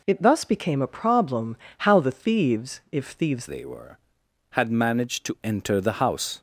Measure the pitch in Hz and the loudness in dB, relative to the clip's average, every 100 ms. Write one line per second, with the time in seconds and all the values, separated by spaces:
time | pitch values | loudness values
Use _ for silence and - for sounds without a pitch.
0 | - 185 202 320 - 202 180 139 131 - | -2 2 4 4 0 -2 0 -2 -2 -2
1 | 226 240 165 120 113 113 - - 208 202 | 0 2 2 -2 -4 -10 -16 -2 4 4
2 | 131 - - 226 143 110 127 - _ 151 | 4 -2 -2 2 2 0 -4 -16 _ -6
3 | - - 160 123 - 71 - 117 120 - | -6 -4 -2 -2 -6 -12 -10 -14 -16 -20
4 | _ _ _ _ _ - 113 117 117 117 | _ _ _ _ _ -2 0 2 2 0
5 | 120 - - - 110 104 - 101 101 - | -2 -6 -8 -6 -4 -4 0 0 0 0
6 | 127 73 - - | 0 0 -6 -8